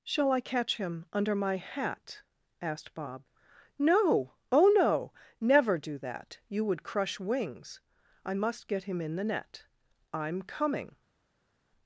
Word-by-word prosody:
"Shall 285 -2 +2
I 260 -1 +3
catch 245 -2 -1
him 170 -5 -5
under 205 +1 +1
my 195 -1 0
hat?" 260 +9 -6 0.4
asked 155 -3 -6
Bob. 140 -4 -9 0.5
"No! 315 - +4 0.2
Oh 350 +10 +9
no! 410 - +3 0.3
Never 235 -5 +6
do 150 -2 -8
that! 125 -3 -10
You 215 +2 -1
would 185 -6 -1
crush 195 -2 -2
wings. 225 +8 -4 0.4
I 190 - -3
must 225 +4 -2
get 195 -2 -3
him 185 -3 -4
in 160 -1 -4
the 190 - -3
net. 215 0 -5 0.5
I'm 160 +4 -3
coming!" 295 +9 -3
200 Hz, 140 wpm, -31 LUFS, 170-255 Hz, 0.5 s, Oh